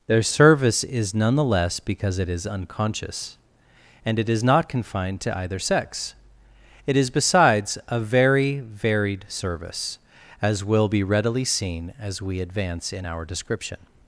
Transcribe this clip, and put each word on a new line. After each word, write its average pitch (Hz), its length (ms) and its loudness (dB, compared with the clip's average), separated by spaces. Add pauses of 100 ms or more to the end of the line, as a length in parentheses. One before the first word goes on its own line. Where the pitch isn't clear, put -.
Their 117 160 4
service 143 600 4
is 107 300 -4
none 110 220 2
the 151 80 2
less 92 360 0
because 95 400 -4
it 90 100 -2
is 87 180 -4
unconscious; - 880 -6 (680)
and 113 120 0
it 110 120 0
is 113 140 0
not 139 240 4
confined 95 540 -4
to 113 160 -4
either 92 220 -6
sex. - 560 -4 (720)
It 135 100 2
is, 131 120 2
besides, 131 680 4 (100)
a 120 120 -2
very 135 600 4
varied 104 680 -2
service, 85 720 -8 (420)
as 104 240 -2
will 107 220 4
be 101 160 2
readily 110 420 0
seen 85 560 -4
as 101 200 -8
we 95 200 -4
advance 90 500 -6
in 95 160 -8
our 82 200 -6
description. - 540 -8 (280)